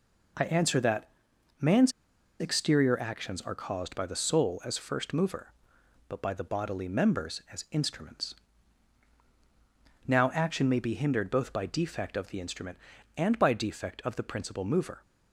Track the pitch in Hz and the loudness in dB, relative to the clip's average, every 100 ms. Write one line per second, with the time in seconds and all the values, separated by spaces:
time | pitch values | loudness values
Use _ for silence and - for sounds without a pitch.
0 | _ _ _ - 139 165 170 139 117 107 | _ _ _ -4 2 4 4 4 4 0
1 | - _ _ _ _ _ 143 220 254 - | -4 _ _ _ _ _ 4 6 6 4
2 | _ _ _ _ 165 - - 147 131 123 | _ _ _ _ -2 0 4 6 6 2
3 | 113 110 - 92 - 107 - 95 90 - | -2 -6 -8 -8 -8 -8 -6 -6 -4 -6
4 | 92 92 - 160 110 90 123 - - 139 | -6 -4 2 4 2 -2 -8 -8 -6 -6
5 | - 143 190 - - _ _ _ _ _ | -2 0 0 -2 -14 _ _ _ _ _
6 | _ 98 98 95 90 104 104 95 92 101 | _ -4 -4 -4 -4 -4 -4 -4 -2 2
7 | 214 156 80 - - - - 151 143 - | 2 2 -4 -10 -12 -16 -4 -2 -2 -6
8 | 76 - - - _ _ _ _ _ _ | -16 -12 -12 -12 _ _ _ _ _ _
9 | _ _ _ _ _ _ _ _ _ _ | _ _ _ _ _ _ _ _ _ _
10 | - 127 127 160 160 - 135 127 117 101 | 2 4 4 2 -2 2 2 2 0 -2
11 | 147 123 98 127 127 110 95 - 170 - | 0 0 0 -2 0 -4 -4 -4 -4 -4
12 | 95 101 95 98 87 - 107 107 - - | -6 -6 -6 -8 -8 -8 -10 -12 -20 -20
13 | _ - 180 233 160 113 107 - 92 - | _ -2 0 4 4 4 -2 -4 -10 -6
14 | 127 - 110 107 101 101 95 170 - - | -6 -6 -6 -8 -6 -6 0 0 0 -10
15 | _ _ _ | _ _ _